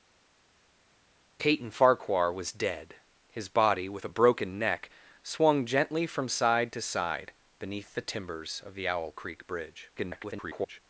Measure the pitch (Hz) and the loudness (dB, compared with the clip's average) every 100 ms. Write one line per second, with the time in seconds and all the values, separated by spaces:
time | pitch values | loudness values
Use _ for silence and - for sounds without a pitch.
0 | _ _ _ _ _ _ _ _ _ _ | _ _ _ _ _ _ _ _ _ _
1 | _ _ _ _ 151 151 117 - 127 123 | _ _ _ _ 2 2 -2 6 6 6
2 | - 95 87 92 90 104 107 82 82 - | 2 2 2 0 -8 -2 -2 -2 -10 -20
3 | _ _ _ 117 95 113 110 92 95 98 | _ _ _ -10 0 4 4 4 -2 -6
4 | 104 82 120 120 95 98 110 87 - - | -6 6 6 6 -4 -2 -2 -2 -6 -20
5 | - - - - 156 147 117 135 151 156 | -20 -18 -14 2 4 4 2 0 0 -2
6 | 170 - 131 - 120 117 120 117 - 101 | -4 -4 -4 2 4 4 0 -4 -4 -2
7 | 87 71 - _ _ _ 98 101 - - | -2 -4 -8 _ _ _ -8 -8 -6 -8
8 | - 113 90 80 78 - - 98 90 90 | -6 -8 -8 -8 -8 -10 -12 -6 -2 -2
9 | 80 - 92 80 - 87 80 - - - | -4 -10 -14 -14 -8 -8 -8 -14 -18 -8
10 | 92 87 104 101 87 - 98 - | -6 -6 -10 -8 -10 -6 -6 -6